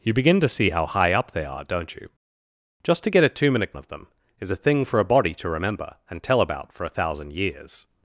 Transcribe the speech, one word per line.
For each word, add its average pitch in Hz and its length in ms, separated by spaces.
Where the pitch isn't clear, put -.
You 113 100
begin 143 260
to 147 100
see 98 220
how 80 160
high 90 260
up 107 180
they 78 140
are, 69 180
don't 85 320
you? - 120
just 165 200
to 220 80
get 185 120
a 139 60
two 143 220
minute 107 240
of 69 120
them 82 180
is 95 140
a 95 40
thing 143 280
for 117 160
a 101 40
body 98 300
to - 140
remember 82 480
and 87 140
tell 127 180
about 78 320
for - 120
a 80 40
thousand 73 440
years. 78 540